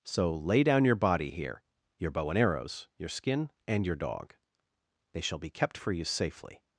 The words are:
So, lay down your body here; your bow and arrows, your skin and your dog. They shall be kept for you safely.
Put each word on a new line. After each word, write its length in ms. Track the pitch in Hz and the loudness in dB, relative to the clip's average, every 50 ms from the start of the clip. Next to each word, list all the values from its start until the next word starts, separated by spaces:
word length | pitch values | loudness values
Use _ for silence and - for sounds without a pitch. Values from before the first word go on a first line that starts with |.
| _ | _
So, 300 | - - - 92 85 82 | -4 0 0 2 2 0
lay 300 | 78 76 82 104 135 143 | -2 0 2 4 4 6
down 220 | 151 139 135 135 | 6 6 6 6
your 100 | 127 120 | 6 6
body 340 | 101 107 95 90 82 78 69 | 6 6 4 4 2 0 -4
here; 320 | 67 85 76 64 55 - _ _ _ _ _ _ _ | -6 -6 -8 -8 -8 -12 _ _ _ _ _ _ _
your 140 | _ 87 80 | _ -6 -4
bow 180 | 69 80 76 - | -2 -2 -4 0
and 100 | 165 208 | 2 2
arrows, 480 | 240 101 80 67 58 - - - - _ _ _ | 4 2 2 -2 -6 -10 -12 -14 -16 _ _ _
your 120 | 90 - | -10 -10
skin 400 | - - - 131 131 143 156 147 _ _ _ - | -10 -6 -4 -2 -2 -2 -2 -6 _ _ _ -2
and 180 | 110 104 98 | -2 0 0
your 100 | 90 85 | -2 -2
dog. 380 | 71 76 60 53 - - _ - _ _ _ _ _ _ _ _ _ _ _ _ _ _ _ | -4 -4 -6 -6 -8 -10 _ -20 _ _ _ _ _ _ _ _ _ _ _ _ _ _ _
They 80 | _ 85 | _ -6
shall 180 | 82 - 85 78 | -6 -6 -6 -6
be 120 | 80 78 | -8 -12
kept 260 | _ - 151 - - | _ -2 -2 -2 -2
for 160 | - - - | -6 -4 -4
you 120 | 95 82 80 | -4 -2 -4
safely. 580 | - - - 95 78 - - - 50 - - _ _ _ | -4 -2 -2 -2 -4 -4 -10 -18 -18 -18 -20 _ _ _